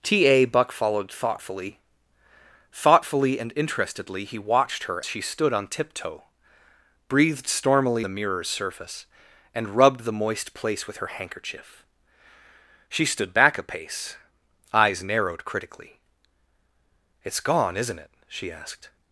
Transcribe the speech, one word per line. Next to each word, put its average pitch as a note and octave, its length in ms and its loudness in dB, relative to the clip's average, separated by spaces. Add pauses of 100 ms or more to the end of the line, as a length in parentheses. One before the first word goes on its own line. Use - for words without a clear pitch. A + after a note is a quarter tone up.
T G3 220 4
A C3+ 200 8
Buck B2 260 2
followed G#2 400 -2
thoughtfully. G2 680 -8 (920)
Thoughtfully C#3 680 4
and A#2 160 -8
interestedly G2+ 720 -6
he A2 140 -12
watched A#2 460 0
her F2+ 200 -6
she G#2 160 -8
stood D3+ 300 -2
on G2+ 140 -2
tiptoe, - 580 -8 (840)
breathed D3 400 2
stormily C3 580 2
the G#2+ 80 -6
mirror's F#2+ 400 -4
surface, - 560 -8 (480)
and A2 220 -6
rubbed B2+ 300 6
the A2+ 80 -2
moist G#2+ 400 -4
place - 340 -6
with G#2+ 100 -14
her - 100 -8
handkerchief. - 760 -14 (1040)
She - 160 0
stood F#2 280 -4
back C3+ 260 6
a F2+ 40 -10
pace, - 540 -12 (560)
eyes G#2 300 4
narrowed F#2+ 420 -4
critically. - 540 -10 (1200)
"It's - 160 -6
gone, B2 380 0
isn't A2+ 220 -4
it?" D2 120 -20 (160)
she - 240 -10
asked. - 380 -16 (220)